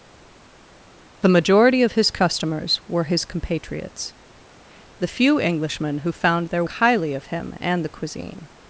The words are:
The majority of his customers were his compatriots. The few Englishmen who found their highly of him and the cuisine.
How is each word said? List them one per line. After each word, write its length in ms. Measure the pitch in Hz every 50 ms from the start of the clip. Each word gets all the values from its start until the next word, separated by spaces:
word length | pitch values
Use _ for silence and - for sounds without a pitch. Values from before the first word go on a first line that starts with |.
| _ - - - - - - - - - - - - - - - - - - - - - - -
The 60 | - 185
majority 540 | 180 175 160 - 190 208 233 254 254 254
of 100 | 247 220
his 180 | - 220 214 -
customers 720 | - - 190 165 - - 170 160 160 156 - 160 - - - -
were 160 | 175 170 165
his 220 | 139 175 170 -
compatriots. 880 | - - 170 - - 175 156 - - - 151 - - - - - - - - - - - - - - - - - - - - - - - -
The 60 | -
few 320 | - - - 240 277 302 294
Englishmen 600 | - 175 175 151 156 151 - - 156 151 143 147
who 140 | 139 170
found 360 | 165 - - 175 170 170 170 160
their 160 | - 175 175 165
highly 460 | - - 233 240 247 214 165 151 135
of 120 | 135 -
him 280 | - 170 170 139 - - -
and 220 | - 175 180 175
the 60 | 160 -
cuisine. 600 | - - - 156 - - - - - - 165 - - - -